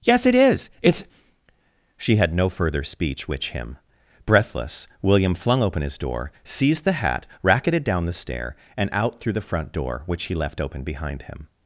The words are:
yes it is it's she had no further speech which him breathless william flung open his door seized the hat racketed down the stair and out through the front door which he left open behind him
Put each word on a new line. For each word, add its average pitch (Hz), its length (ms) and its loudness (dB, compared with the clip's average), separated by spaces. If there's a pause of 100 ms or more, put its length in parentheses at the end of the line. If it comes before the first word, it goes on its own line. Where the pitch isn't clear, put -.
yes 240 220 4
it 247 100 6
is 262 340 4 (120)
it's - 220 4 (920)
she - 180 2
had 87 180 2
no 92 160 2
further 73 340 -2
speech - 440 -6
which - 240 -6
him 60 260 -10 (480)
breathless - 640 2 (140)
william 95 320 4
flung 120 280 0
open 92 200 0
his 71 160 -4
door 64 340 -6 (120)
seized 147 420 0
the 190 80 2
hat 82 340 -2 (160)
racketed 135 400 2
down 90 220 0
the 85 80 -2
stair 60 420 -8 (220)
and 101 160 -2
out 107 260 -2
through 110 140 -2
the 104 80 -2
front - 300 -4
door 65 340 -4
which 87 200 -2
he 92 100 -4
left 78 260 -4
open 69 220 -6
behind 71 400 -8
him - 240 -16 (180)